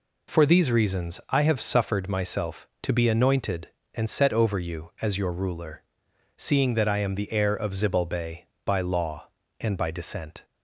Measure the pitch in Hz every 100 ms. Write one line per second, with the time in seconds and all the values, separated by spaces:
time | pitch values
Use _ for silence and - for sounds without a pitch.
0 | _ _ - - 147 180 143 120 104 92
1 | 87 - - 139 151 143 - 127 - 101
2 | 92 95 92 - 82 - - _ - 117
3 | 117 113 127 135 - 87 - _ _ -
4 | 113 - 139 113 113 95 85 80 78 -
5 | 110 98 95 87 95 85 82 76 _ _
6 | _ _ _ - - 143 131 113 104 104
7 | 101 98 104 110 104 104 107 95 104 90
8 | 85 87 82 80 _ _ - 98 90 90
9 | 80 73 - _ _ _ 110 92 82 85
10 | - 95 78 - _ _